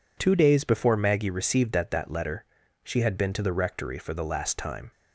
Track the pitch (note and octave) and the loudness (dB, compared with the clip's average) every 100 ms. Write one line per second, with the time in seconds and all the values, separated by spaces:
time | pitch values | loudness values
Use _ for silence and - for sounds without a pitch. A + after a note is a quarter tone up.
0 | _ _ F#3 F#3 D3 C#3+ - A2 A#2+ A2 | _ _ 2 6 6 4 4 2 4 4
1 | G2+ G#2 G#2 F2+ - C3 A#2 F2+ E2+ E2 | 2 2 0 -2 0 0 0 -2 -2 -4
2 | - D#2+ D#2 D#2+ _ _ _ _ - B2 | -4 -6 -4 -6 _ _ _ _ -4 0
3 | A2+ F#2+ G2 F#2+ G2 F2 F2+ - B1+ C2+ | 0 0 -2 0 -2 0 -2 -4 -8 -8
4 | - E2 D#2+ D2+ D2+ - E2 A1 - _ | -6 -6 -4 -4 -4 -6 -6 -8 -12 _
5 | _ | _